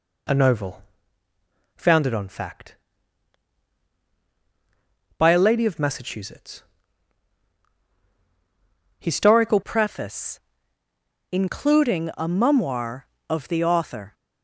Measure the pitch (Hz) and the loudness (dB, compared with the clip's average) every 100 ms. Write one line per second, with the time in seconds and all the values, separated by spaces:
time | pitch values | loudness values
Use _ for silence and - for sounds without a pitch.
0 | _ _ - 139 135 110 98 - - _ | _ _ -2 2 4 2 -4 -12 -20 _
1 | _ _ _ _ _ _ _ _ - 160 | _ _ _ _ _ _ _ _ 2 2
2 | 139 110 95 - 90 - - - _ _ | 2 -2 -6 -10 -10 -12 -20 -20 _ _
3 | _ _ _ _ _ _ _ _ _ _ | _ _ _ _ _ _ _ _ _ _
4 | _ _ _ _ _ _ _ _ _ _ | _ _ _ _ _ _ _ _ _ _
5 | _ _ 160 175 196 233 226 165 147 - | _ _ 4 4 4 2 -2 0 -4 -4
6 | - 110 98 - - - _ _ _ _ | -10 -12 -12 -16 -20 -20 _ _ _ _
7 | _ _ _ _ _ _ _ _ _ _ | _ _ _ _ _ _ _ _ _ _
8 | _ _ _ _ _ _ _ _ _ _ | _ _ _ _ _ _ _ _ _ _
9 | - - 214 226 226 202 - 226 208 - | -6 2 4 4 4 0 0 -2 -2 -4
10 | 101 - - - _ _ _ _ _ _ | -10 -10 -14 -16 _ _ _ _ _ _
11 | _ _ _ 185 190 - 294 302 262 175 | _ _ _ -4 -4 -2 2 2 2 -2
12 | 165 - 165 180 247 285 151 123 117 131 | -4 -6 -4 0 2 2 0 -4 -4 -8
13 | _ _ _ 160 - 165 165 175 160 113 | _ _ _ -6 -2 -2 0 0 -2 -10
14 | 101 _ _ _ | -12 _ _ _